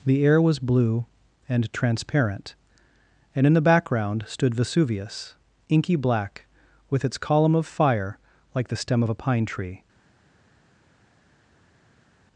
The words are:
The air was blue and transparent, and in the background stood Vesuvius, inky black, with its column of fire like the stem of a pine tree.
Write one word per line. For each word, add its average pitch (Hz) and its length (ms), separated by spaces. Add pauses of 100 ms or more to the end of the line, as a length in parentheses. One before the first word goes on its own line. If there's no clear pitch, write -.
The 135 220
air 156 160
was 160 160
blue 120 480 (420)
and 120 260
transparent, 117 800 (800)
and 135 100
in 151 80
the 165 80
background 117 640
stood 123 300
Vesuvius, 117 800 (340)
inky 156 260
black, 120 500 (440)
with 135 160
its 123 140
column 156 340
of 160 140
fire 110 500 (380)
like 127 140
the 117 60
stem 117 280
of 113 80
a 113 60
pine 117 300
tree. 92 380 (2500)